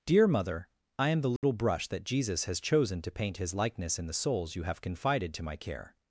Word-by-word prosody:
Dear 205 +7 +9
Mother, 95 - 0 0.3
I 135 +2 +3
am 160 0 +3
the 135 - +1
little 135 +3 +2
brush 115 0 0
that 95 0 -6
Jesus 105 - 0
has 90 -2 -2
chosen 100 - +2
to 90 - -6
paint 95 0 -4
His 90 -2 -3
likeness 100 -5 -1
in 85 - -6
the 80 - -8
souls 80 0 0
you 90 - -5
have 85 0 -4
confided 90 - -1
to 85 - -7
my 80 -1 -6
care. - - -10
95 Hz, 235 wpm, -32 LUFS, 85-130 Hz, 0.3 s, Dear